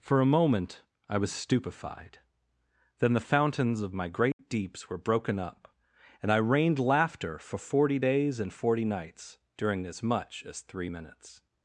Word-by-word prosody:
For 135 -1 +3
a 135 +3 +5
moment 130 - +2 0.3
I 105 - -1
was 100 -1 -1
stupefied. 125 -2 -4 0.8
Then 120 0 +3
the 115 - 0
fountains 140 -6 +2
of 100 -2 -7
my 90 -2 -4
great 125 +10 -1
deeps 100 -6 -5
were 90 - -7
broken 110 +2 0
up, 90 -3 -10 0.5
and 105 - +1
I 110 - +5
rained 140 +7 +3
laughter 135 - +2
for - - -9
forty 140 -1 +2
days 135 0 +2
and 95 -5 -5
forty 115 -1 +1
nights 95 -6 -6 0.2
during 105 -3 -1
as 85 - -10
much 115 0 -3
as - - -10
three 90 -2 -8
minutes. 85 -3 -13
115 Hz, 165 wpm, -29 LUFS, 95-135 Hz, 0.8 s, a